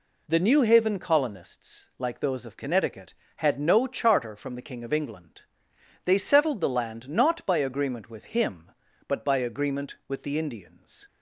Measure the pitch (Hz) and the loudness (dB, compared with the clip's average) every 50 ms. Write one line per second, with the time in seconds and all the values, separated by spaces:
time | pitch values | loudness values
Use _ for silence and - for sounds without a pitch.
0 | _ _ _ _ _ - 151 165 175 214 269 302 247 214 226 233 208 220 208 180 | _ _ _ _ _ -2 0 2 4 4 4 4 6 6 6 6 6 2 -4 -4
1 | - - 165 151 135 117 104 92 90 - - _ - - - - - _ _ _ | 0 2 2 2 2 0 -6 -10 -14 -14 -16 _ -8 -8 -8 -8 -10 _ _ _
2 | 131 123 120 - - 139 131 123 110 117 - - 113 135 165 190 170 135 - 104 | -6 -6 -4 -2 -2 -2 -2 -4 -6 -12 -12 -10 -6 0 0 0 0 0 -6 -10
3 | 92 - - _ _ _ _ - - 151 127 131 147 160 190 220 262 262 - - | -18 -18 -20 _ _ _ _ 0 0 0 0 2 2 4 4 4 4 0 -6 0
4 | - 233 202 143 - 110 107 - - 131 123 123 - - 131 120 117 117 147 156 | 2 4 2 2 0 -4 -12 -10 -8 -8 -8 -8 -8 -10 -10 -8 -2 -2 -2 -2
5 | 156 120 104 90 85 87 _ - - _ _ _ _ _ _ _ _ _ _ _ | -2 -4 -10 -12 -16 -20 _ -20 -20 _ _ _ _ _ _ _ _ _ _ _
6 | _ - 185 196 - - 285 285 294 320 277 190 165 139 127 123 117 113 113 117 | _ 2 2 4 4 6 6 4 4 4 -2 0 -2 0 0 0 -2 -2 -8 -10
7 | 123 131 151 196 254 320 330 - - - 180 160 139 135 127 135 143 135 123 117 | -10 -4 0 2 2 2 0 -2 -2 0 0 0 0 0 0 -2 -2 -2 -2 -6
8 | 107 - 113 107 - - - 233 220 139 95 85 - - _ _ _ _ _ _ | -8 -12 -14 -14 -14 -4 -2 -2 -2 -2 -4 -10 -18 -20 _ _ _ _ _ _
9 | _ - 143 - - 143 135 135 123 120 107 127 147 143 139 139 143 139 - _ | _ -6 -6 -2 0 0 0 0 0 -4 -2 -2 -2 -2 -2 -4 -6 -8 -12 _
10 | _ _ 139 135 - 143 143 151 160 151 123 104 85 - - - _ - - - | _ _ -8 -6 -4 -4 -2 -2 -2 -4 -6 -8 -14 -18 -20 -20 _ -12 -10 -10
11 | - _ _ _ | -10 _ _ _